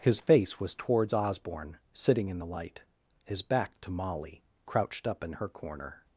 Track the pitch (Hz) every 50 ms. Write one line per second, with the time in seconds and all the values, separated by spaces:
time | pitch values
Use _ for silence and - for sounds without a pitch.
0 | - 131 113 - - - 160 131 95 - - - 98 95 - - - - 120 113
1 | 110 104 117 107 104 101 98 - _ - 85 76 76 76 80 - _ _ _ -
2 | - - 135 113 101 95 92 87 85 85 87 87 85 85 _ - - _ _ _
3 | _ _ _ _ _ - 104 95 - _ 131 127 104 - _ _ - 92 90 90
4 | 95 95 87 76 73 73 78 - _ _ _ _ _ - - 117 101 - - -
5 | - 120 101 _ - 82 78 - 107 95 _ - - 78 76 71 69 69 - -
6 | _ _ _